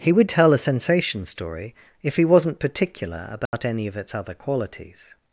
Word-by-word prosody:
He 165 - +3
would 225 +3 +5
tell 165 -2 +6
a 140 - +4
sensation 135 - +2
story 90 +9 -8 0.3
if 145 -2 -3
he 170 - +4
wasn't 165 -2 +4
particular 140 - -4
about 115 +3 -7
any 115 -3 -3
of 105 0 -8
its 100 +2 -9
other 100 -3 -8
qualities. 135 +8 -8
125 Hz, 180 wpm, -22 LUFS, 105-165 Hz, 0.3 s, tell